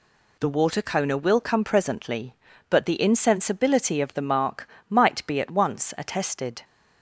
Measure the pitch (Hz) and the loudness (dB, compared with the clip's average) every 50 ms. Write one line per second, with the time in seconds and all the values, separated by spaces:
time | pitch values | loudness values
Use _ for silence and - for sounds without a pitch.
0 | _ _ _ _ _ _ _ _ - 147 143 147 160 165 - 160 - - - 156 | _ _ _ _ _ _ _ _ -4 -2 2 2 0 2 0 -2 -4 0 0 0
1 | 143 139 139 139 147 180 208 233 - - - 220 214 - - 202 185 - - - | 0 0 -2 0 2 2 2 2 2 0 -2 -2 0 2 2 2 2 0 -6 -6
2 | - - 120 113 117 127 _ _ _ _ - - _ _ - 147 - - 170 - | -6 -6 -6 -6 -6 -12 _ _ _ _ -20 -20 _ _ 2 2 2 2 -2 0
3 | 165 196 226 220 - 240 214 190 - - 196 190 254 269 285 247 - - 165 147 | 2 2 2 2 4 2 2 2 0 -4 -2 0 2 2 2 2 2 0 -2 -2
4 | 143 135 _ 151 143 139 135 135 135 - - - - _ - - _ _ 202 233 | -2 -2 _ -6 -2 0 0 0 0 -2 -4 -10 -18 _ -20 -20 _ _ 2 4
5 | 240 - - - - - 147 139 - - 170 196 196 156 113 - - - - - | 4 4 2 -2 -8 -4 -2 -2 -4 -2 0 0 0 0 -2 -6 -10 -10 -8 -10
6 | - - - 185 185 - - - 131 123 117 - - _ _ _ _ _ _ _ | -10 -6 -6 -6 -6 -6 -6 -6 -8 -8 -8 -12 -20 _ _ _ _ _ _ _